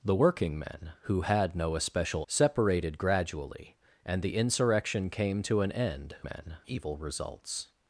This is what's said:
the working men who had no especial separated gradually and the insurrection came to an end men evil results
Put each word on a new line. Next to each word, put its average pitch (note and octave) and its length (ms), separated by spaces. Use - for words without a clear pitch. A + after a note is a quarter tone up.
the G2+ 120
working G2+ 420
men - 360
who G2 180
had G2 340
no E2 200
especial D#2+ 520
separated F#2 720
gradually F2 800
and F#2 200
the G2 140
insurrection A2+ 760
came G2+ 320
to G#2+ 180
an G2 100
end D2 520
men - 420
evil D2+ 320
results - 760